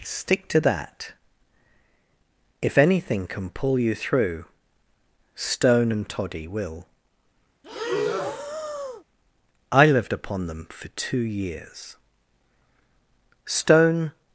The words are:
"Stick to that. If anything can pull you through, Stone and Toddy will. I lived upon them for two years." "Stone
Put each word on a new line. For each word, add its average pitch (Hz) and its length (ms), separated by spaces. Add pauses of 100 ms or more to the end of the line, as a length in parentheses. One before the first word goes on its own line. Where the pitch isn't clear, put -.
"Stick - 440
to 165 120
that. 104 520 (1500)
If 123 160
anything 143 500
can 95 220
pull 135 280
you 113 160
through, 92 520 (920)
Stone 120 560
and 107 180
Toddy 85 400
will. 90 400 (2750)
I 143 160
lived 123 260
upon 92 340
them 80 200
for - 220
two - 320
years." 95 760 (1500)
"Stone 165 680 (220)